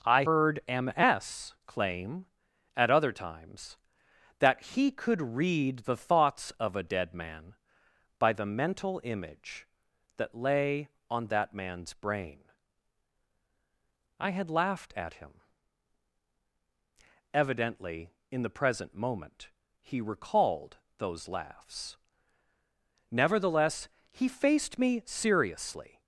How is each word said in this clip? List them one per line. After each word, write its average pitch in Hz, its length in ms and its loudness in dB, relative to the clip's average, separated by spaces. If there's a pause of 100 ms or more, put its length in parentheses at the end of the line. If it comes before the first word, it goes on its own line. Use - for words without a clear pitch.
I 127 200 6
heard 156 440 4
M 127 280 -2
S - 580 2 (140)
claim, 101 580 -4 (500)
at 120 140 4
other 139 240 6
times, 85 640 -12 (640)
that 131 240 6
he 269 280 0
could 160 440 -2
read 139 440 0
the 120 180 -2
thoughts 156 520 2 (100)
of 104 160 -2
a 98 80 -2
dead 90 300 -2
man 82 420 -12 (600)
by 113 160 4
the 104 140 -2
mental 180 560 -4
image 95 640 -10 (500)
that - 180 -6
lay 143 540 0 (220)
on 117 160 -2
that 104 260 0
man's 90 400 -8
brain. 98 480 -6 (1800)
I 196 120 0
had 180 180 -4
laughed 175 480 0
at 85 180 -6
him. 76 260 -20 (1900)
Evidently, 117 800 -2 (200)
in 127 100 -4
the 117 140 -4
present 117 400 -2
moment, 107 540 -8 (320)
he 127 200 -6
recalled 104 760 0 (200)
those 85 320 -6
laughs. - 680 -10 (1120)
Nevertheless, 160 760 2 (240)
he 262 180 -2
faced 285 500 0
me 247 260 2
seriously. 120 920 -2 (120)